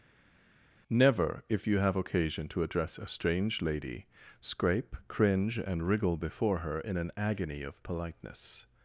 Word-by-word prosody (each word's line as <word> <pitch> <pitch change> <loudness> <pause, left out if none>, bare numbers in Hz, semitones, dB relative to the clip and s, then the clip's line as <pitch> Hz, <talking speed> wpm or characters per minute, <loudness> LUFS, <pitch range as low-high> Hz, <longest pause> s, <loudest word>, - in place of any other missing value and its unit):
Never, 120 -3 +5
if 105 -1 0
you 105 -2 +3
have 95 -1 +3
occasion 80 -4 0
to - - -2
address - - -1
a - - -9
strange 95 +7 0
lady, 75 -7 -3 0.3
scrape, - - 0
cringe 105 +2 +3
and 90 -5 -2
wriggle 100 -4 +3
before 85 +4 0
her 80 -1 -3
in 95 +1 -4
an 85 0 -2
agony 95 -9 -2
of 70 - -11
politeness. 85 -2 -7
90 Hz, 145 wpm, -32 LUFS, 80-105 Hz, 0.3 s, Never